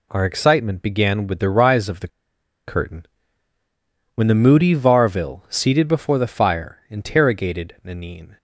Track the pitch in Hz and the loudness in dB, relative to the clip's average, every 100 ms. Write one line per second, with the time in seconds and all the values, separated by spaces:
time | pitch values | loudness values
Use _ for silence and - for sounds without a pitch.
0 | _ 95 92 - 151 156 113 92 107 101 | _ -4 -2 2 2 2 0 -6 -4 0
1 | 101 104 98 92 98 101 123 127 101 87 | 0 0 -4 -2 0 2 4 2 -2 -8
2 | - _ _ _ _ _ - 87 76 80 | -12 _ _ _ _ _ -6 -6 -6 -10
3 | - _ _ _ _ _ _ _ _ _ | -18 _ _ _ _ _ _ _ _ _
4 | _ - 110 110 123 151 180 160 127 123 | _ -2 2 4 6 6 4 2 4 4
5 | 113 92 82 - _ - 131 139 156 160 | 2 0 -6 -10 _ -4 0 0 0 -2
6 | - 139 120 - 101 85 - - _ 107 | -2 -2 -2 0 0 0 -8 -18 _ -12
7 | - 156 143 101 92 85 85 _ 92 87 | -2 2 2 0 -6 -6 -10 _ -14 -12
8 | 85 85 82 98 | -12 -14 -20 -20